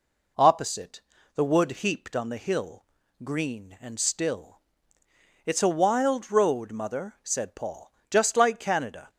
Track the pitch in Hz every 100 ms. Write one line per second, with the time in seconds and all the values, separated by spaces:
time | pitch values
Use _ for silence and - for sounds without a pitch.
0 | _ _ _ - 143 156 135 - 90 -
1 | _ _ _ - 143 165 165 131 202 170
2 | - 127 113 117 - 175 92 82 _ _
3 | _ _ 127 147 151 113 95 98 123 113
4 | - - 160 104 82 _ _ _ _ _
5 | _ _ _ _ - 160 196 160 190 240
6 | 269 262 - 208 190 123 110 110 107 123
7 | 196 _ - - 104 - 110 147 - _
8 | _ 208 220 233 233 226 - 175 120 87
9 | -